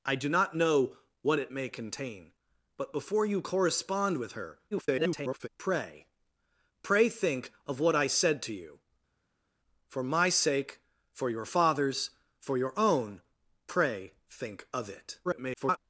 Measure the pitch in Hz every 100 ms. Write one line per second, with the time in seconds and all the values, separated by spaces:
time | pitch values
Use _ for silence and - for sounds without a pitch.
0 | - 135 143 170 190 165 165 147 127 -
1 | _ _ 139 151 131 131 131 - 113 -
2 | 131 101 78 _ _ _ _ - - 147
3 | - 214 214 202 - 185 180 - - 196
4 | 196 151 113 113 85 76 _ 202 - 131
5 | 180 156 135 131 117 _ - 170 95 76
6 | _ _ _ _ _ _ _ _ - 202
7 | 233 - 180 131 - _ - 127 165 156
8 | 143 - 175 143 - 101 80 71 _ _
9 | _ _ _ _ _ _ _ _ _ 131
10 | 127 160 180 175 151 139 139 - _ _
11 | _ - 131 113 110 175 165 147 139 131
12 | - _ _ _ - 131 131 - 214 151
13 | 107 98 _ _ _ _ - 180 151 101
14 | 95 _ _ - 117 104 - 127 104 98
15 | - - 180 170 131 127 139 -